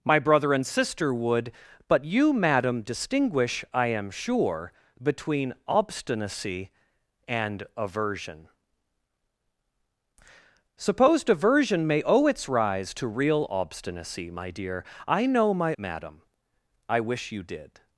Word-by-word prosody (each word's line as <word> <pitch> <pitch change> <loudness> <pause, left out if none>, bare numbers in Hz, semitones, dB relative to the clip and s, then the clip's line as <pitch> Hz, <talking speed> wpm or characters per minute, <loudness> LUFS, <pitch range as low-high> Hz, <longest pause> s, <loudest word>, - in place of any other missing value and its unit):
My 155 0 +6
brother 150 -1 +4
and 135 -1 +1
sister 240 - 0
would: 120 0 -1 0.4
but - - +3
you, 270 - +4
Madam, 130 - +2
distinguish, 130 - -1
I 125 -1 +2
am 105 -4 -3
sure, 95 - -2 0.3
between 145 -2 -2
obstinacy 105 - -2 0.6
and 105 -4 -3
aversion. 100 -7 -5 2.3
Supposed 260 +8 +4
aversion 215 - +4
may 150 -1 +2
owe 280 +6 +5
its 275 - 0
rise 100 -7 0
to 130 - -5
real 145 +7 +1
obstinacy, 90 -2 -7
my 85 +1 -9
dear. 90 -1 -8 0.2
I 230 - +2
know 225 -6 +4
my 165 -3 -1
Madam. 80 -5 -9 0.7
I 115 +1 +3
wish 120 +1 -4
you 105 -3 -7
did. 85 - -14
125 Hz, 115 wpm, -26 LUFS, 100-165 Hz, 2.3 s, My